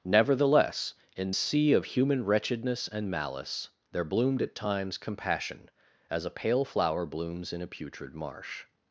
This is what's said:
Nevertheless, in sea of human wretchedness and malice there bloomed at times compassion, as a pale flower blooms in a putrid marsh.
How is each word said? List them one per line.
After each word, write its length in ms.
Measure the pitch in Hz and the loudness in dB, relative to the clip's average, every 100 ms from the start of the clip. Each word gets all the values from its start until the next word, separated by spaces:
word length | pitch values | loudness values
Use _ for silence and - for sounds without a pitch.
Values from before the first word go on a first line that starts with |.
Nevertheless, 880 | 92 104 113 135 143 147 - - - - _ | 6 4 6 4 6 6 4 -2 -8 -12 _
in 160 | - 95 | -4 -2
sea 380 | 92 - 151 151 | -2 0 2 6
of 120 | 110 | 4
human 400 | - 127 135 135 | 4 2 2 2
wretchedness 600 | 101 107 - 117 123 123 - | 2 2 2 -2 -2 -4 -4
and 220 | 107 104 | -4 -2
malice 600 | 85 71 67 - - - _ _ | -2 -2 -6 -8 -10 -12 _ _
there 140 | 90 | -4
bloomed 360 | 80 98 131 131 | 0 2 2 2
at 140 | 123 | -2
times 420 | - 107 98 98 - | -2 -2 -2 -2 -6
compassion, 720 | - 101 95 82 - - - _ _ _ _ | -8 -4 -2 -2 -2 -10 -16 _ _ _ _
as 140 | 82 | -4
a 60 | 82 | -4
pale 340 | - 110 127 | -4 0 0
flower 400 | 139 104 85 80 | 0 0 2 0
blooms 480 | 82 78 85 87 87 | -4 -4 -4 -6 -6
in 80 | 87 | -8
a 60 | 87 | -8
putrid 460 | - 71 - 67 | -8 -12 -10 -12
marsh. 520 | 76 76 67 - - - _ _ | -8 -8 -8 -12 -12 -14 _ _